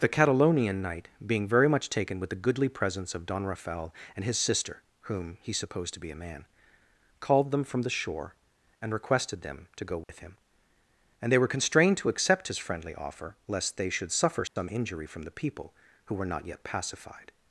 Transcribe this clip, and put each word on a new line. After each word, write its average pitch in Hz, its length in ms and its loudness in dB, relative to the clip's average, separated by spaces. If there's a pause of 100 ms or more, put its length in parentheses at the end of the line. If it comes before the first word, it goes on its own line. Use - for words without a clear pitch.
The - 180 2
Catalonian 135 640 6
knight 87 280 -6 (140)
being 104 240 0
very 123 220 6
much 139 180 2
taken 95 320 -2
with 92 120 -4
the 95 140 -8
goodly 131 220 4
presence 98 460 -2
of 87 140 -6
Don 98 180 -2
Rafael 85 480 -6 (220)
and 95 100 -6
his 113 140 0
sister - 420 -2 (200)
(whom 90 420 -6
he 110 100 -6
supposed - 400 -6
to - 60 -16
be 87 100 -10
a 76 60 -10
man), 80 300 -12 (760)
called 139 320 4
them 143 120 0
from 127 200 -2
the 123 60 0
shore, 78 440 -4 (480)
and 110 100 -4
requested 110 520 0
them 71 320 -10
to - 100 -8
go 90 140 -4
with - 180 -12
him, - 200 -18 (840)
and 117 100 2
they 127 60 8
were 127 100 6
constrained 160 500 4
to - 120 2
accept - 380 2
his - 100 -6
friendly 82 380 -8
offer, 76 400 -10 (120)
lest 98 300 -2
they 92 140 -2
should 90 200 -4
suffer - 320 2
some 90 260 -4
injury 98 360 -4
from 80 160 -12
the - 160 -12
people, - 340 -6 (340)
who 110 100 -4
were 95 100 -2
not 87 220 -4
yet 82 160 -12
pacified. - 680 -8 (200)